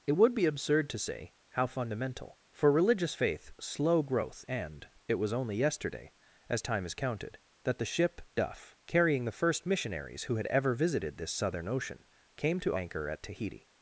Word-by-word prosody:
It 145 Hz, -, +4 dB
would 225 Hz, -, +8 dB
be 205 Hz, -8 st, +4 dB
absurd 150 Hz, 0 st, +2 dB
to 115 Hz, -, -4 dB
say, 105 Hz, -, -5 dB, 0.2 s
"how 125 Hz, 0 st, +2 dB
fundamental,' 125 Hz, 0 st, -5 dB
for 145 Hz, -1 st, +6 dB
religious 170 Hz, +1 st, +4 dB
faith -, -, -1 dB
slow 165 Hz, +2 st, +3 dB
growth 135 Hz, -3 st, -2 dB
and 75 Hz, -2 st, -5 dB, 0.2 s
it -, -, +4 dB
was 105 Hz, +1 st, -1 dB
only 115 Hz, -5 st, -2 dB
yesterday, 150 Hz, +3 st, -1 dB, 0.3 s
as -, -, 0 dB
time 100 Hz, -5 st, -1 dB
is 85 Hz, -, -4 dB
counted, -, -, -4 dB, 0.3 s
that -, -, 0 dB
the -, -, -1 dB
ship 170 Hz, 0 st, +1 dB
Duff, -, -, -3 dB
carrying 155 Hz, -8 st, +4 dB
the 110 Hz, -, -5 dB
first 170 Hz, 0 st, +2 dB
missionaries 195 Hz, 0 st, -2 dB
who 120 Hz, -, -1 dB
had 110 Hz, -, -2 dB
ever 135 Hz, -2 st, +3 dB
visited 160 Hz, +2 st, 0 dB
this -, -, -4 dB
southern 85 Hz, +1 st, -2 dB
ocean, 130 Hz, +2 st, -4 dB, 0.3 s
came 165 Hz, +5 st, +1 dB
to 180 Hz, -, 0 dB
anchor 85 Hz, -5 st, -4 dB
at 80 Hz, -, -7 dB
Tahiti. -, -, -8 dB
135 Hz, 180 wpm, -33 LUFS, 115-165 Hz, 0.3 s, would